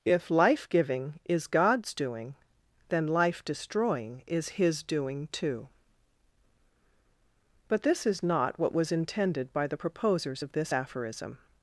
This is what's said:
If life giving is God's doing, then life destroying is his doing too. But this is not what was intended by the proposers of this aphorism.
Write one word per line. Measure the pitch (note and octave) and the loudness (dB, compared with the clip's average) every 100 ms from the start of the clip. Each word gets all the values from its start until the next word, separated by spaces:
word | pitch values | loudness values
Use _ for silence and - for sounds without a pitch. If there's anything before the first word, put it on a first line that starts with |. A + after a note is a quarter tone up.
If | - F3 - | 4 2 4
life | E3 F#3+ D4 - | 4 6 4 2
giving | F3 C#3 C3 C3+ D3 | 2 2 -2 -4 -10
is | - E3+ - | -2 -2 2
God's | D#3+ F#3+ B3 - | 4 4 2 -2
doing, | - C3+ A2+ A#2 C#3 _ _ _ _ _ | -6 -6 -6 -10 -14 _ _ _ _ _
then | E3+ D#3 | -2 2
life | E3 F3 E3+ | 2 2 0
destroying | - D3 - G#3 A#3 C#3+ A2 B2+ | -8 -8 -4 -2 0 -2 -6 -12
is | - E3+ D#3 | -4 -4 -4
his | - F3 D3+ | 0 2 2
doing | - D#3 C3+ C#3 D3+ | -4 -2 -2 -6 -8
too. | - D#3+ A#2 C3+ _ _ _ _ _ _ _ _ _ _ _ _ _ _ _ _ _ _ _ _ | -4 -4 -4 -10 _ _ _ _ _ _ _ _ _ _ _ _ _ _ _ _ _ _ _ _
But | G#3+ | 0
this | C#4 E4+ | 2 2
is | A#3 F#3+ | 0 0
not | F3 D#3+ B2+ - | 2 2 0 2
what | D#3+ | 0
was | E3 D#3+ | 2 0
intended | E3 D#3+ - G3 C#3+ C3 | 0 -2 0 0 0 -4
by | D3 C#3+ | -2 -2
the | |
proposers | D3+ E3+ - A3 F3 C#3+ C3 | -4 -6 -2 0 0 -2 -6
of | C#3+ | -4
this | D3+ D#3 | -4 0
aphorism. | C3 C3 B2+ A2+ - G#2 B2+ _ _ | -2 -2 -6 -8 -8 -12 -12 _ _